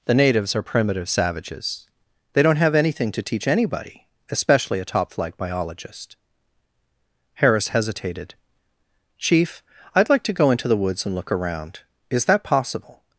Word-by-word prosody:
"The 120 - +2
natives 120 -6 +4
are 110 - -1
primitive 100 -6 -1
savages. 85 -4 -3 0.5
They 140 - +5
don't 160 +1 +5
have 160 -1 +3
anything 150 -7 +1
to - - -5
teach - - -5
anybody, - - -1 0.2
especially - - +2
a 95 - -7
top - - -2
flight - - -6
biologist." 90 -2 -8 1.2
Harris 110 -2 +3
hesitated. 105 -6 -4 0.8
"Chief, 170 0 +2 0.3
I'd 195 +7 +5
like 280 -5 +5
to 215 - -1
go 155 -8 +4
into 125 0 0
the 115 - +4
woods 95 -2 -2
and 100 - -4
look 90 - -7
around. 85 -4 -5 0.3
Is 120 -1 +1
that 200 +7 +3
possible?" 135 -2 -2
110 Hz, 150 wpm, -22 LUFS, 90-150 Hz, 1.2 s, They